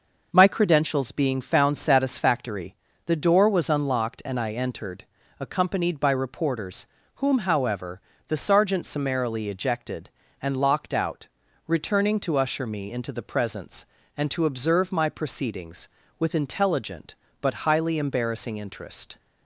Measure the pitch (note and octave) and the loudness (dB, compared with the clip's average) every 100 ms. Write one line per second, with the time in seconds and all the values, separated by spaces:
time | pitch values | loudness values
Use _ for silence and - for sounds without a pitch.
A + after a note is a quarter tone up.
0 | _ _ _ F3+ G3 - F#3+ D3+ D#3+ D3 | _ _ _ 8 8 6 4 4 4 -2
1 | C3 - C3+ C3 - D#3 C#3+ D3 - C3+ | -2 0 0 0 0 4 4 2 4 4
2 | B2+ - C#3+ A#2+ - G2+ F2+ _ _ _ | 4 2 2 2 -4 -6 -8 _ _ _
3 | - E3 E3+ F3 G#3 G3 D#3+ D3 C#3+ B2 | -4 0 4 6 4 2 2 0 2 0
4 | A2+ - - B2+ A2 A2 B2+ - G2+ F#2 | -2 -4 -6 -4 -4 -2 -4 -4 -10 -10
5 | _ _ _ _ C3+ - F3+ F#3+ F3 D3+ | _ _ _ _ -6 -2 0 0 -2 0
6 | C#3+ C3 C3 - D#3 A#2 F#2 - - _ | 0 0 -4 -4 -4 -2 -6 -10 -18 _
7 | _ _ C#4 C4 F#3 D#3 B2 G2 F2+ F#2 | _ _ 0 0 2 0 0 -2 -6 -10
8 | _ _ _ D#3 - G3+ G3+ F#3 - D3+ | _ _ _ -4 2 4 4 -2 -4 -4
9 | C#3 C3 B2 A2+ G#2+ G2 C3 A#2+ - F2+ | -2 0 0 -2 -4 -2 -2 -2 -4 -10
10 | E2+ _ _ _ C#3 C3 C#3 D3 - B2+ | -10 _ _ _ -4 0 2 2 0 -2
11 | F2 - - _ _ _ - D#3+ - G3+ | -2 -4 -18 _ _ _ -2 -2 2 0
12 | G3+ G#3+ - C#3+ C3 - A#2+ G#2 G2 B2 | 2 0 0 0 0 -2 -4 -4 -6 -6
13 | B2 A#2 - C#3+ A#2 G#2 - - - _ | -6 -8 -4 -2 -2 -4 -12 -18 -20 _
14 | _ - D3 - D#3 B2+ C#3+ E3+ F#3 F3+ | _ -4 -2 0 0 0 2 2 2 0
15 | D#3 - D3+ - B2+ F#2+ E2 - - _ | -2 -2 -8 -4 -4 -4 -12 -16 -20 _
16 | _ _ D#3+ D#3+ C#3+ - G3+ D3+ A2 E2+ | _ _ -2 0 -2 0 2 2 -4 -12
17 | - - _ _ C3+ - - D#3 E3 D#3+ | -14 -20 _ _ -2 0 0 2 2 0
18 | C#3+ B2 A#2 A2+ B2 G#2+ G#2 - D#2 - | 0 0 -2 -2 -6 -6 -8 -10 -12 -14
19 | - - _ _ | -14 -18 _ _